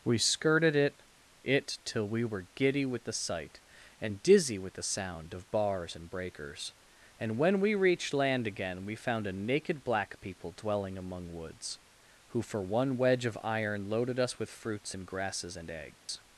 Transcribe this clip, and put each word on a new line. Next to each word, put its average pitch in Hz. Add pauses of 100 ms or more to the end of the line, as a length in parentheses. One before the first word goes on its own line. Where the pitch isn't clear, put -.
We 120
skirted 160
it 143 (400)
it 139
till 107
we 113
were 107 (100)
giddy 135
with 127
the 113
sight - (380)
and 104
dizzy 165
with 95
the 87
sound 87
of 92
bars 98
and 85
breakers, 87 (460)
and 110
when 185
we 208
reached 185
land 135
again 95
we 104
found 113
a 92
naked 127
black 107
people 90
dwelling 101
among 90
woods, 82 (520)
who 117
for 104
one 120
wedge 127
of 110
iron 104
loaded 123
us 127
with 110
fruits -
and 95
grasses 95
and 82
eggs. - (180)